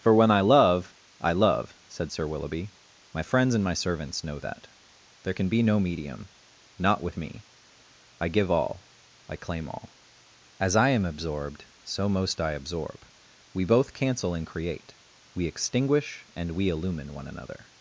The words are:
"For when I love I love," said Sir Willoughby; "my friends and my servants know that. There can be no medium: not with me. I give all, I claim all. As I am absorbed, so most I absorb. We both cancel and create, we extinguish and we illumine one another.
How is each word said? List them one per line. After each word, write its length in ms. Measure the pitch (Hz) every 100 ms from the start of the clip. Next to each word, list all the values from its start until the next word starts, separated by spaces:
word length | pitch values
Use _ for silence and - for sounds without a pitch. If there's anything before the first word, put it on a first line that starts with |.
"For 140 | 117
when 160 | 110 113
I 100 | 104
love 540 | 98 143 101 90 90 - _ _
I 100 | 82
love," 440 | 87 104 58 - - -
said 240 | - 82
Sir 140 | -
Willoughby; 460 | 76 76 73 80 101 _ _ _ _
"my 80 | -
friends 320 | - 127 127
and 100 | 117
my 120 | 95
servants 480 | 82 92 80 73 -
know 160 | 76 73
that. 280 | 67 - - - - - _ _
There 140 | 95
can 120 | 92 92
be 140 | 117
no 180 | 113 107
medium: 500 | 92 82 73 62 - _ _ _ _ -
not 240 | 92 104
with 160 | 85 -
me. 300 | 78 113 - _ _ _ - - _ _
I 120 | 85
give 200 | 92 92
all, 380 | 82 64 - - - _ _ -
I 100 | -
claim 300 | - 82 78
all. 280 | - - _ _ _ _ - - _
As 160 | 95 101
I 120 | 131
am 180 | 123 90
absorbed, 580 | 76 82 73 71 73 - _
so 260 | - - 101
most 300 | 95 92 -
I 120 | 80
absorb. 560 | 73 71 85 76 - - - - - -
We 100 | 95
both 300 | 92 117 135
cancel 400 | - 131 123 90
and 100 | 85
create, 500 | 80 82 82 78 - - _ _ _
we 140 | 92 82
extinguish 800 | - - 123 135 147 143 - -
and 160 | - 85
we 180 | 82 95
illumine 460 | 80 90 80 69
one 120 | 71 69
another. 440 | 65 62 - - _